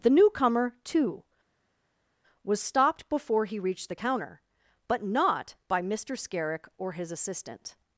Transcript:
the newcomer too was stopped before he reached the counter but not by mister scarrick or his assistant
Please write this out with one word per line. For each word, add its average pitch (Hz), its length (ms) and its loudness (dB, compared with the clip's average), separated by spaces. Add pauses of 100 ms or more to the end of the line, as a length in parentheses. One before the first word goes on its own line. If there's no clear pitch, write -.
the 233 80 4
newcomer 254 640 4 (100)
too 254 400 -2 (1200)
was 202 180 -2
stopped - 480 0
before 226 360 0
he 214 140 -8
reached 185 280 -4
the 175 80 -8
counter 208 480 -4 (460)
but 226 160 0
not 208 520 0 (120)
by 180 140 0
mister 208 340 -4
scarrick 160 520 -6 (100)
or 185 160 -8
his 170 180 -8
assistant - 640 -8 (240)